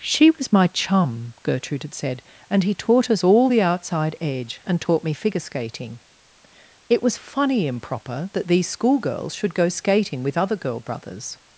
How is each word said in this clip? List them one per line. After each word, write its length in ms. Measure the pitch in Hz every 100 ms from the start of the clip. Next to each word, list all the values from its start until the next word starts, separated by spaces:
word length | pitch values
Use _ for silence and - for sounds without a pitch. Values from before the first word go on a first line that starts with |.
"She 280 | - - 311
was 200 | 320 269
my 140 | 202
chum," 680 | 180 - - 190 156 117 120 -
Gertrude 400 | - 135 - 139
had 100 | 147
said, 300 | - 139 127 - - -
"and 140 | 202
he 100 | 185
taught 380 | 202 - 240 240
us 120 | 214
all 280 | 180 220 262
the 120 | 240
outside 540 | 180 180 - 165 156 -
edge 400 | 160 131 120 -
and 160 | - 175
taught 220 | - 165
me 100 | 160
figure 280 | 147 214 185
skating." 580 | - 139 113 - 120 117 _ _ _ _ _ _ _ _ _
It 140 | 240
was 140 | 247 -
funny 500 | - - 277 254 151
improper 600 | 123 - 127 - 123 185
that 160 | 196 175
these 220 | 180 175
schoolgirls 680 | - 240 277 139 113 165
should 180 | - 202
go 140 | - 175
skating 560 | - - 202 202 131
with 140 | 131 165
other 180 | 196
girl' 240 | 208 139 117
brothers. 580 | 117 117 - 92 - - _